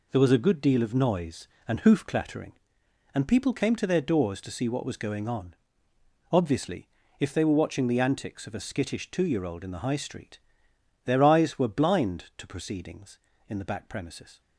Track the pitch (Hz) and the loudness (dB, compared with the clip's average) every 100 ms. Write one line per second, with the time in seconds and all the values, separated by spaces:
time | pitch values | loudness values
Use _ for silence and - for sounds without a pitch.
0 | _ 131 135 131 147 160 143 127 113 127 | _ 4 6 6 4 2 2 2 2 0
1 | 131 92 82 - - _ - 110 220 220 | 0 0 -6 -12 -20 _ -6 4 6 6
2 | - 110 - - 92 _ _ _ _ _ | 2 -4 -4 -12 -14 _ _ _ _ _
3 | _ 139 139 247 262 - 208 226 190 170 | _ -4 2 2 2 -2 -2 0 0 0
4 | 143 160 107 95 - - 120 123 131 113 | 2 2 2 -2 -12 -6 -4 -4 -6 -6
5 | 107 104 107 117 87 _ _ _ _ _ | -6 -4 -6 -6 -10 _ _ _ _ _
6 | _ _ _ 175 160 123 - 90 - _ | _ _ _ 2 4 -2 -2 -12 -14 _
7 | _ _ 139 160 156 147 160 - 123 120 | _ _ -2 2 4 4 2 0 0 2
8 | 127 139 160 - - 104 - - 127 120 | 0 -2 -6 -12 -14 -12 -6 -4 -4 -6
9 | - - 180 107 90 85 92 90 123 143 | -8 -4 -2 -2 -4 -8 -10 -6 -4 -4
10 | - - - - _ _ _ _ _ _ | -6 -14 -18 -20 _ _ _ _ _ _
11 | - 131 143 160 160 - 123 104 156 196 | -2 4 6 6 2 0 -2 2 2 2
12 | 107 87 - - - 92 - 98 85 87 | 0 -4 -12 -20 -14 -14 -10 -10 -10 -16
13 | 98 - _ _ _ 104 95 98 _ 110 | -20 -20 _ _ _ -8 -6 -8 _ -12
14 | 85 - - - _ | -10 -16 -20 -20 _